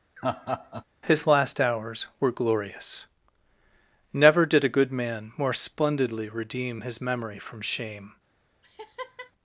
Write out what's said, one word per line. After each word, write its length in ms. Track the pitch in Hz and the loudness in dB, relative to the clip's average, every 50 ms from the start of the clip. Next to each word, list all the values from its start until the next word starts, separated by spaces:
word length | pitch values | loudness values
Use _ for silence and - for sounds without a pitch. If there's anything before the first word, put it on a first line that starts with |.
| _ _ _ - - 131 - - - - 127 - - _ - 113 - _ _ _ - | _ _ _ -4 -4 -4 -4 -4 -4 -6 -6 -6 -6 _ -14 -14 -14 _ _ _ 2
His 200 | - 160 147 - | 2 2 4 6
last 340 | 156 147 139 139 135 - - | 4 4 4 4 0 0 0
hours 460 | 135 123 117 110 107 113 113 - - - _ _ | 0 0 0 -2 -6 -8 -8 -8 -10 -10 _ _
were 140 | 143 127 | 0 0
glorious. 720 | 120 - 123 117 113 107 101 98 - - - - - - - _ _ _ _ _ _ _ _ _ _ _ _ _ _ _ _ _ _ _ _ _ - | 2 2 2 2 2 2 0 -4 -10 -12 -12 -10 -10 -12 -14 _ _ _ _ _ _ _ _ _ _ _ _ _ _ _ _ _ _ _ _ _ 2
Never 320 | 139 147 151 156 175 165 | 8 8 8 8 8 4
did 180 | 151 160 151 147 | 6 4 4 4
a 60 | 127 | 4
good 200 | - 135 135 127 | 4 2 2 2
man 420 | 131 127 120 117 117 110 107 110 - | 0 -4 -4 -4 -6 -8 -10 -12 -6
more 160 | - 143 131 | -2 -2 0
splendidly 800 | 117 - - - _ - 156 147 151 139 131 120 113 110 110 107 | 0 -2 -4 -4 _ 0 0 0 2 0 0 -2 -2 -6 -6 -6
redeem 500 | 107 113 113 113 - 127 127 127 117 113 | -6 -8 -6 -6 -6 -6 -6 -6 -8 -8
his 220 | 113 123 113 - | -8 -8 -8 -6
memory 360 | 127 127 127 123 117 110 104 98 | -4 -4 -4 -4 -4 -8 -10 -12
from 220 | - - - 110 | -14 -14 -12 -8
shame. 540 | 104 - - - 117 110 104 101 98 104 - _ _ _ _ _ _ _ _ _ _ _ _ - 427 _ _ - 508 - _ - 508 494 _ _ | -6 -6 -4 -4 -6 -10 -10 -12 -16 -18 -20 _ _ _ _ _ _ _ _ _ _ _ _ -20 -20 _ _ -16 -16 -14 _ -20 -20 _ _ _